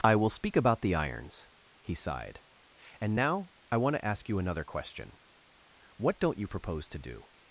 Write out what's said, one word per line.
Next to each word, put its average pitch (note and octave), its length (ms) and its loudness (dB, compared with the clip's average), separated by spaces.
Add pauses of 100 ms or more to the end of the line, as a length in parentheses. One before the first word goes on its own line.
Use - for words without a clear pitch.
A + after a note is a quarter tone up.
"I A2 120 8
will G#2+ 140 6
speak - 280 0
about A#2 260 4
the F#2+ 120 2
irons," C#2 540 -4 (340)
he F2 120 -6
sighed. B1 460 -6 (600)
"And G#2+ 160 0
now D#3+ 360 0 (220)
I A#2 60 2
want C#3 180 2
to - 80 -6
ask G#2+ 240 -2
you G2+ 100 0
another F2 260 -2
question: - 520 -10 (800)
What D#3+ 220 0
don't E3 200 0
you G2+ 80 -2
propose E2 420 -6
to - 100 -10
do?" B1 280 -12 (240)